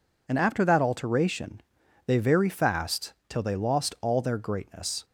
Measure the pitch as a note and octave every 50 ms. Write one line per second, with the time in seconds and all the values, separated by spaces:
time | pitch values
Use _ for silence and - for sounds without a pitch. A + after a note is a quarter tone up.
0 | _ _ _ _ _ - C3 C3+ E3 A3 - - G3 F3 E3+ D#3 C3+ B2 B2 -
1 | - A#2 A#2 B2+ E3 F#3 - - - - - G#2 _ _ _ _ _ _ _ _
2 | _ - B2+ B2 G#2+ C3 D3+ F3+ G3 F#3+ - - D#3+ A#2+ F#2 E2 E2 - - -
3 | - - _ _ _ _ - A#2+ G#2 G#2+ G2+ F#2+ G#2 A#2 C3+ D3 C#3 - - _
4 | - A#2 A#2 B2+ B2 B2+ A#2+ G#2+ G#2+ - G#2 G2 - _ - E2 E2+ - - -
5 | - _